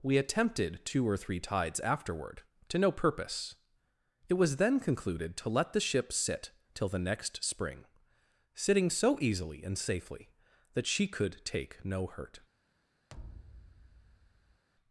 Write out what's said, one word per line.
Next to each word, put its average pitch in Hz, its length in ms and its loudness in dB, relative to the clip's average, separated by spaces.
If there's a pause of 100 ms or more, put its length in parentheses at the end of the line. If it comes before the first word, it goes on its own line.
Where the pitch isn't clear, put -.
We 135 140 6
attempted 139 640 2
two 127 240 2
or 101 80 4
three 92 240 -2
tides 87 400 -2
afterward 90 640 -4 (280)
to 170 100 0
no 190 120 6
purpose; - 640 -2 (720)
it 180 40 4
was 175 220 4
then 233 240 2
concluded 87 580 -2
to - 120 -4
let 113 240 0
the 214 60 2
ship - 320 0
sit - 380 -2 (240)
till 101 160 -2
the 98 80 -2
next - 460 -2
spring, 67 420 -6 (720)
sitting 196 340 4
so 269 320 4
easily 87 420 0
and 95 140 -2
safely - 520 -6 (440)
that - 140 0
she 202 200 2
could - 380 -2
take - 400 -6
no 92 220 -2
hurt. - 320 -12 (2500)